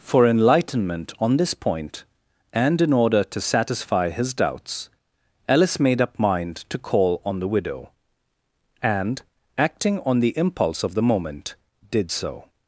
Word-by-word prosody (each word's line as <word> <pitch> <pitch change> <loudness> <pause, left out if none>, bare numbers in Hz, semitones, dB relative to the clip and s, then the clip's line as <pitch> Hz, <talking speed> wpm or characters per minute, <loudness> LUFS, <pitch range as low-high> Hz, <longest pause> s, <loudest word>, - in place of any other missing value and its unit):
For 125 -4 +5
enlightenment 115 - +2
on 115 +4 +3
this 175 +2 +1
point, 80 -2 -5 0.5
and 145 +9 +2
in 165 -3 +4
order 115 -5 +4
to - - -8
satisfy 90 -1 0
his 120 +8 -3
doubts, - - -3 0.6
Ellis 180 0 +4
made 130 -3 +3
up 125 - -1
mind 90 -6 0
to - - -4
call 90 -2 +1
on 100 -2 -4
the 95 - -3
widow, 105 -2 -4 0.9
and, 110 +4 -1 0.4
acting 185 - 0
on 130 -2 +1
the 120 +4 +1
impulse 165 - -1
of 90 - -3
the 110 - +1
moment, 85 -11 -1 0.4
did 105 -8 -1
so. - - -5
115 Hz, 145 wpm, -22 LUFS, 95-130 Hz, 0.9 s, For